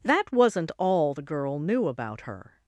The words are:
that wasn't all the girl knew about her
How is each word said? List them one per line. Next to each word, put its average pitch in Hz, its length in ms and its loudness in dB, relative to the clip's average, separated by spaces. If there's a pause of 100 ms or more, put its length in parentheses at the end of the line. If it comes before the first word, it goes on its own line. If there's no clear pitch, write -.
that 320 280 2
wasn't 233 480 2
all 180 340 2
the 143 120 -8
girl 143 360 -4
knew 196 300 0
about 117 320 -8
her 98 320 -14 (140)